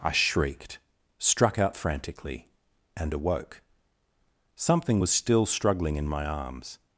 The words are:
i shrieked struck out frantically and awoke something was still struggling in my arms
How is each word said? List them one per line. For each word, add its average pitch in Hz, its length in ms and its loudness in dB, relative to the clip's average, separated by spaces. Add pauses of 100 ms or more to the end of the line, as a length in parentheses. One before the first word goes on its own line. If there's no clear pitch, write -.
i 80 100 0
shrieked - 680 0 (400)
struck - 400 2
out 98 180 2
frantically - 720 -6 (480)
and 78 160 -2
awoke 76 480 -4 (920)
something 160 440 2
was 92 140 2
still 113 340 4
struggling 90 520 0
in 73 100 -2
my 73 180 -4
arms 67 540 -8 (200)